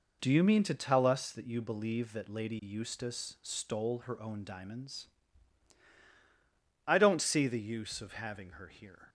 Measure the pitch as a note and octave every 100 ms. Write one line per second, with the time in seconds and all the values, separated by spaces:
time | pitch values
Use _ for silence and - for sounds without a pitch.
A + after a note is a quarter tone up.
0 | _ _ C3 D3 F#3+ G#3+ G3 C#3+ - C3+
1 | B2+ C3+ - - A#2+ A#2 A2 G#2+ A2+ A2+
2 | A2+ G#2+ G2 G#2+ A2 A2 G2+ G#2 A2+ -
3 | B2 A#2 - - - - - A2 A2+ B2
4 | A#2+ A#2+ A2 G#2+ G2+ F#2 F#2+ A#2 C3+ -
5 | - _ _ _ _ _ _ _ _ _
6 | - _ _ _ _ _ _ _ - F3+
7 | G#3 E3 - D#3 C3+ A#2 G#2 A2+ G#2+ -
8 | G#2 - A2+ G#2+ F#2 F2 F#2 - G#2 F2
9 | -